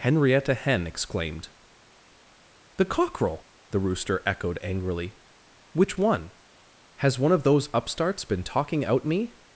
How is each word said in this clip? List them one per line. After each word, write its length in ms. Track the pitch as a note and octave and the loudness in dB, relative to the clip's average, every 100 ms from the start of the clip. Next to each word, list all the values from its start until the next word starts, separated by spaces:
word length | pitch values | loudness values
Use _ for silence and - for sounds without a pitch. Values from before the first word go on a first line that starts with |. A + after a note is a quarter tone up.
Henrietta 540 | B2 D#3 C#3 C3+ C#3 | 4 4 6 4 2
Hen 320 | C3 C#3 A#2 E2 | -2 0 0 -2
exclaimed. 600 | - - F#2+ D#2+ D#2 - - - _ _ _ _ _ _ _ _ _ _ - | -6 -4 -4 -4 -6 -14 -20 -20 _ _ _ _ _ _ _ _ _ _ -2
"The 80 | |
cockerel!" 580 | F#3+ - F4 - F#2+ D#2+ - _ _ | 0 2 0 0 -2 -2 -12 _ _
the 80 | G2+ | -2
Rooster 460 | F#2+ F#2 - F#2+ | 0 -2 -2 -2
echoed 320 | - F#2+ F2+ F2 | -2 -2 -4 -4
angrily. 540 | F#2+ F#2+ F#2 E2+ F2 - - _ _ _ _ | -4 -4 -4 -4 -6 -12 -20 _ _ _ _
"Which 220 | D3+ G3 | 0 0
one? 360 | - G#3 B2+ D#2+ - _ _ - _ _ - | 2 0 0 -4 -18 _ _ -20 _ _ 0
Has 220 | C#3 B2+ | 0 2
one 120 | D3 | 2
of 120 | F3+ | 4
those 260 | C#3 D3 C#3 | 4 4 2
upstarts 540 | A#2+ - - E3 G3 | -2 -4 -4 -4 -4
been 180 | - F#2 | -4 -4
talking 400 | F2+ C3 D3 D#3 | -2 -4 -2 -2
out 220 | G#2+ B2 | 2 0
me? 300 | D3+ E3+ A#3 - - | 2 -2 -4 -10 -20